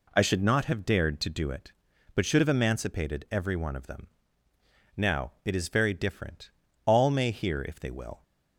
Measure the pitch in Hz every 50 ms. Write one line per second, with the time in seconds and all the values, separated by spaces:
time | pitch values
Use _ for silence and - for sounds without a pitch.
0 | _ _ - 101 101 - 113 95 98 107 123 139 131 - 143 107 90 - 110 95
1 | 82 78 76 - - 82 78 - 78 69 65 - _ - _ _ _ _ _ _
2 | _ - - - 98 - - 151 156 151 143 127 117 110 110 - - - - 87
3 | 78 73 73 73 - _ 110 104 87 98 92 85 82 76 67 67 62 - - -
4 | - - _ _ _ _ _ _ _ _ _ _ _ _ _ _ _ _ _ -
5 | 104 101 82 69 65 - _ _ _ 110 92 92 82 - - 113 110 107 98 87
6 | - 101 - - - - 87 _ - - _ _ _ _ _ _ _ - 110 120
7 | 131 143 139 135 127 120 104 - - 95 76 69 67 - - - - 65 62 64
8 | 60 57 - _ _ _ _ _ _ _ _